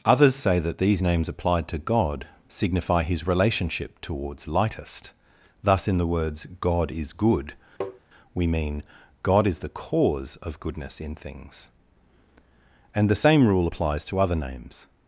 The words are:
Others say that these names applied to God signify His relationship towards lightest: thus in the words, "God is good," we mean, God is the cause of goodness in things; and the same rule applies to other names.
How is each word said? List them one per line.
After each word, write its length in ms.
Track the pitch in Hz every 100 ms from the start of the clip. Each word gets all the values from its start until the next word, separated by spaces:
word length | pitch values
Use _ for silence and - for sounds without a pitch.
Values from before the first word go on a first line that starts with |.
Others 320 | 110 123 143
say 220 | - 101 90
that 220 | 82 80
these 240 | 107 95
names 260 | 90 87 82
applied 400 | 78 90 87 80
to 100 | 78
God 480 | 76 113 82 71 - - _
signify 560 | - 98 90 - 87
His 240 | 78 85 76
relationship 720 | 90 107 - 85 - - _
towards 480 | - 71 71 69 80
lightest: 680 | 80 110 - 76 - - _ _ _ _ _
thus 280 | 101 95 -
in 80 | 92
the 100 | 85
words, 380 | 85 80 76
"God 440 | - 87 87 85 78
is 220 | 80 73
good," 440 | - 110 87 69 - _ _ - - _ - _
we 140 | 90 85
mean, 340 | 80 76 73 - - - _
God 240 | - 95
is 140 | 104 82
the 100 | 78
cause 680 | - - 165 123 71 67 -
of 220 | 87 73
goodness 400 | 82 76 69 -
in 140 | 78
things; 560 | 78 71 69 67 - - _ _ _ _ _ _ _ _ _ _ _ _
and 140 | 104 104
the 140 | 104
same 240 | 151 156 117
rule 220 | 92
applies 400 | 85 - 78 73
to 140 | - 92
other 160 | 95
names. 520 | 82 67 64 58 - - _